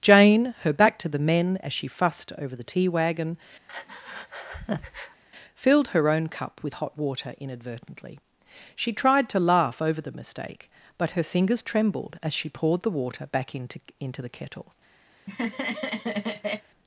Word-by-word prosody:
Jane, 210 +4 +9
her 155 - +1
back 215 +7 +6
to 170 - -3
the 145 -1 -3
men 170 +5 +2
as 140 - -9
she - - -2
fussed 170 +5 -2
over 135 -3 -7
the 120 - -12
tea 185 +9 0
wagon, 165 -1 -1 2.2
filled 280 0 +5
her 155 -4 +3
own 160 +1 +2
cup - - -9
with 145 -3 -6
hot 150 0 -7
water 140 -3 -4
inadvertently. 125 -3 -13 0.6
She 235 - -2
tried 265 +2 +4
to 195 - +2
laugh 175 -7 +3
over 160 0 0
the - - -10
mistake, - - -12 0.3
but 170 -2 -1
her 175 -2 -1
fingers 190 +8 +1
trembled 215 -6 -1
as 155 -2 -1
she 155 -1 -2
poured 160 +7 0
the 225 - 0
water 125 -6 -5
back 135 0 -4
into 125 -2 -9 0.2
into 135 -1 -8
the 120 - -10
kettle. - - -14
160 Hz, 150 wpm, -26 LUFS, 140-190 Hz, 2.2 s, Jane